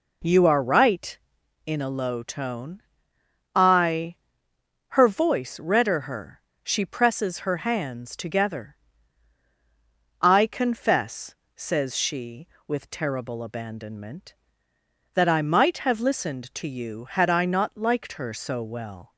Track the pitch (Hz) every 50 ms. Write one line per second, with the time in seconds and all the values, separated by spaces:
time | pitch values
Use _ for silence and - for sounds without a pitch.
0 | _ _ _ _ - 170 175 185 175 165 147 143 127 117 139 196 262 247 190 -
1 | - - - _ _ _ _ _ _ _ _ _ _ 156 156 147 139 135 135 135
2 | 131 127 123 117 120 - - 147 135 127 123 117 123 151 180 214 _ _ _ _
3 | _ _ _ _ _ _ _ _ _ _ _ 196 185 185 185 180 175 170 160 160
4 | 165 170 175 _ _ _ _ _ _ _ _ _ _ _ _ _ _ _ - -
5 | 254 220 196 - 320 339 240 139 131 - - - 135 160 202 226 240 214 180 151
6 | 127 139 131 110 87 76 - _ _ _ _ _ _ - - - 196 - - -
7 | 240 240 226 - 220 185 175 - - 190 180 160 - 233 233 208 156 135 123 120
8 | 120 - - - - 165 180 196 196 208 185 131 101 147 _ _ _ _ _ _
9 | _ _ _ _ _ _ _ _ _ _ _ _ _ _ _ _ _ _ _ _
10 | _ _ _ _ - 180 185 202 220 220 - - 247 247 233 - - - 180 131
11 | 107 113 - - - - _ _ _ _ _ - - - 175 151 139 131 - -
12 | - - 156 131 120 120 117 120 165 _ _ _ _ - 147 139 - _ - -
13 | 160 147 135 131 120 123 120 117 117 113 - 117 117 113 110 110 110 107 110 104
14 | 104 107 131 190 _ - _ _ _ _ _ _ _ _ _ _ _ _ _ _
15 | _ _ _ 190 175 170 165 160 151 147 160 185 262 349 330 - - 269 233 214
16 | 233 262 277 - - 170 135 131 120 - _ - - 139 131 123 120 113 107 110
17 | 120 - - 190 180 170 175 170 180 180 180 190 208 - _ 208 214 226 240 240
18 | - - - - 135 117 110 - - - 135 120 113 110 113 120 117 107 98 87
19 | - _ _